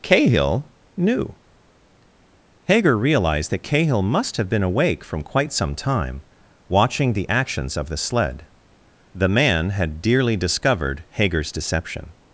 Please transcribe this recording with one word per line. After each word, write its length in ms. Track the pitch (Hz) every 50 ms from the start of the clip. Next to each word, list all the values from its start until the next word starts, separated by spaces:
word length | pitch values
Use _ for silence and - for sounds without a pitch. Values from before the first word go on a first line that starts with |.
Cahill... 640 | - - 180 202 302 208 120 80 69 69 82 131 147 - _ _ _ _ _
knew. 400 | - 170 208 247 262 - - - _ _ _ _ _ _ _ _ _ _ _ _ _ _ _ _ _ _ _ _ _ _ _ _ _ _
Hager 320 | - 190 233 202 160 120
realized 520 | 104 113 147 160 123 90 80 76 76 76 -
that 140 | - 90 -
Cahill 380 | - 147 147 165 156 127 104
must 340 | 95 98 131 190 262 - -
have 120 | - 104
been 140 | 95 113 104
awake 420 | 98 92 90 120 165 165 82 - -
from 200 | - - 78 76
quite 280 | - - 135 147 151
some 220 | - - 98 71 71
time, 480 | - - 131 139 110 71 65 65 67 - _ _ _ - _ _ _ _
watching 460 | _ 90 98 110 123 - - 143 123 107
the 140 | 101 90
actions 480 | - 104 123 135 - - - 65 65 -
of 120 | - 71
the 100 | 76 80
sled. 480 | 76 - - 123 120 101 67 64 65 - _ _ _ _ _ _ _ _ _ _ _ _ _ _
The 140 | 90 92
man 420 | 92 98 120 151 135 90 80 80 95
had 320 | 98 98 90 78 76 78
dearly 340 | 85 104 120 131 131 120 113
discovered 680 | 92 92 87 - - - 139 123 85 76 67 69 73 - _
Hager's 400 | - - 107 95 85 80 71 -
deception. 600 | - 78 76 - 87 82 - - - - - 73 - _ _ _